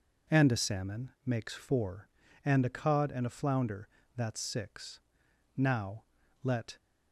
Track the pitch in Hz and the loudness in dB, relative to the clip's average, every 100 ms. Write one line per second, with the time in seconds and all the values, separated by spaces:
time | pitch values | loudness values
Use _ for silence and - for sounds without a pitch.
0 | _ _ _ 156 143 117 - 98 95 107 | _ _ _ 6 8 6 0 -4 -4 -6
1 | 127 _ 127 117 - - - 131 98 98 | -10 _ -4 -2 -4 -14 -2 0 0 -6
2 | - _ _ - 143 139 123 - 156 147 | -18 _ _ -8 2 2 2 0 0 2
3 | 143 131 120 - 143 131 120 98 101 _ | 0 -2 -6 -2 0 0 0 -4 -12 _
4 | _ - 113 - - 123 101 - - - | _ -6 -6 -4 -6 -6 -8 -14 -16 -18
5 | _ _ _ _ _ - 135 120 98 110 | _ _ _ _ _ 0 0 0 -4 -10
6 | _ _ _ _ 131 120 - - _ _ | _ _ _ _ -2 -2 -4 -20 _ _
7 | _ | _